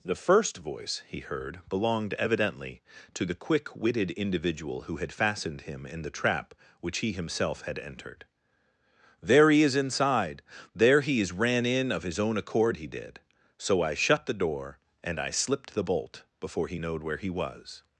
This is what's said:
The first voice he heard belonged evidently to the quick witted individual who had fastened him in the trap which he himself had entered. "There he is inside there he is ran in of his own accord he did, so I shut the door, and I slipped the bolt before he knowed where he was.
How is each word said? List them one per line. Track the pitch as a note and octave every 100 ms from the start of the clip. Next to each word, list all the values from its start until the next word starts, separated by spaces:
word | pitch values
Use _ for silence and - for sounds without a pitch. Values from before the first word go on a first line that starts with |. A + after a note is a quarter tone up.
The | F2
first | F2+ - G3+ - -
voice | D2+ A#1+ - - -
he | E2+
heard | - C#2+ C2 F2 -
belonged | F#2+ A2+ A2+ G#2
evidently | - G#2+ A2 G#2 C2 C2+ B1+ _ - -
to | -
the | F2+
quick | E2+ - D#3 -
witted | - A2+ A#2+ F#2
individual | - G2+ F2 E2+ D2+ D#2 B1+
who | - D#2+
had | E2
fastened | - G#2+ G#2+ - C#2+
him | - C#2
in | C2 E2
the | D2+
trap | - - - - - - _
which | F2 -
he | A2+
himself | F#2+ E2 - F2 C#2+
had | - -
entered. | C#2+ B1+ - - - _ _ _ _ _ _ _ _ _
"There | D#3+ C3+ D#3
he | D3+
is | D3+
inside | C#3 C3+ - C#3 B2+ F2 C#2+ _ - -
there | - A#2 D3
he | C#3 B2+
is | F#2
ran | F2 A#2+ B2 A#2+
in | B2+ C3
of | F2+
his | F2 E2+
own | G#2+ G#2+
accord | - A#2 A2+ F#2
he | D2+
did, | B1 A1 - _ _ _ _
so | - F#2+
I | D#2+
shut | D2+ - D3+ -
the | G#2+
door, | E2+ C#2+ C#2 C#2+ _ _
and | E2+ E2
I | C#2
slipped | - - C#3 -
the | G#2+
bolt | F#2 E2+ A1+ - _ _
before | F2 F#2+ D#2+
he | F2
knowed | E2 D#2+
where | D#2 D2+
he | F#2+
was. | F2 C#2+ C2+ - - _